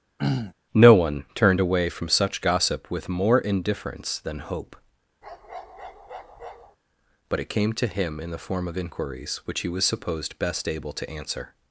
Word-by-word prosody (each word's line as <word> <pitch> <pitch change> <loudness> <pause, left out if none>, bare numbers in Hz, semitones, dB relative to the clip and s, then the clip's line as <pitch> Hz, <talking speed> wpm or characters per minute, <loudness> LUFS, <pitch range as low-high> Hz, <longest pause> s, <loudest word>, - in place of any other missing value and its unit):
No 115 +1 +12
one 75 -8 +2
turned 95 -1 +4
away 90 -2 +2
from 85 -1 -7
such 100 +3 +3
gossip 90 -1 +1
with - - -6
more 95 +7 +3
indifference 100 -2 -3
than 75 - -7
Hope; 75 - -9 2.5
but - - -1
it - - -6
came 105 +1 0
to 120 - -1
him 90 -7 -4
in 85 +1 -8
the 85 - -9
form 90 -1 -4
of 85 0 -7
inquiries 85 -7 -6
which - - -4
he - - -4
was 90 +2 +1
supposed 80 -2 -3
best - - -3
able 75 -2 -5
to - - -7
answer. 75 -2 -8
90 Hz, 155 wpm, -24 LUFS, 80-100 Hz, 2.5 s, No